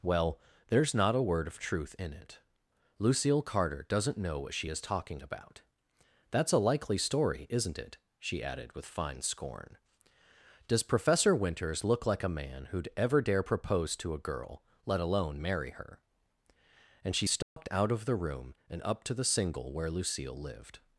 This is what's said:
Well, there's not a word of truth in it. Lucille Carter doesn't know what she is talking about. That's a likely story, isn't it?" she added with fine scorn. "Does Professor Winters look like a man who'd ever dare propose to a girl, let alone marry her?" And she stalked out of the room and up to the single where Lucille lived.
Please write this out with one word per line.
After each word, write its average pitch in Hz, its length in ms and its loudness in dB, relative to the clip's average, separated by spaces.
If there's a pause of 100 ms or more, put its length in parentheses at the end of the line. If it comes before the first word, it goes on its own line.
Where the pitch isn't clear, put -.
Well, 85 380 2 (280)
there's 143 280 4
not 107 200 6
a 131 60 2
word 82 260 2
of - 120 -12
truth - 400 -4
in 87 140 -6
it. - 260 -18 (580)
Lucille 139 440 4
Carter 80 460 0
doesn't 104 300 0
know 85 220 -2
what - 140 -6
she - 160 -4
is 78 140 -4
talking 87 400 -4
about. - 400 -12 (720)
That's 156 220 2
a 170 40 4
likely 113 400 2
story, 127 520 0
isn't 104 300 -2
it?" - 180 -12 (220)
she - 240 -6
added 64 300 -8
with - 120 -10
fine 71 360 -4
scorn. 50 560 -8 (920)
"Does 113 160 2
Professor 170 520 4
Winters 87 480 0
look 113 220 2
like 107 180 2
a 95 60 0
man 71 360 -6
who'd 87 300 -4
ever 123 260 4
dare 98 220 4
propose 90 540 0
to 82 160 -4
a 76 60 -4
girl, - 440 -8 (220)
let 95 140 2
alone 85 420 0
marry 80 300 -2
her?" - 300 -16 (1000)
And 95 120 0
she 104 120 0
stalked - 460 -4
out 101 220 2
of 110 140 -2
the 127 80 0
room 67 400 -4 (140)
and 85 160 -8
up 107 200 -2
to 123 100 -4
the 127 100 -2
single 71 480 0
where 80 180 -2
Lucille 69 480 -4
lived. 71 420 -12 (200)